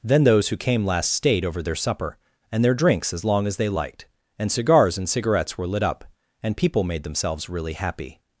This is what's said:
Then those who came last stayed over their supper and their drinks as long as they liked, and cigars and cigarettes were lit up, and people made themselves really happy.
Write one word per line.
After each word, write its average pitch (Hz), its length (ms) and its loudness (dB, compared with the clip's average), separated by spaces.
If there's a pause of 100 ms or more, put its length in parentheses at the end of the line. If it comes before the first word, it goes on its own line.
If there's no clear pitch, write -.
Then 139 200 4
those 110 260 6
who 107 80 -2
came 117 280 0
last 90 280 -2
stayed 101 320 0
over 85 160 -4
their 80 140 -4
supper 80 420 -6 (340)
and 113 140 0
their 127 80 4
drinks 127 400 0
as 87 100 -8
long 101 220 2
as 101 120 -4
they 107 120 0
liked, 78 380 -6 (320)
and 104 120 -2
cigars 120 460 4
and 92 100 -6
cigarettes 107 500 -2
were 87 100 -6
lit 101 160 -2
up, 85 220 -4 (360)
and 110 160 -4
people 165 260 0
made 85 200 -4
themselves 78 460 -6
really 82 240 -6
happy. 76 480 -8 (180)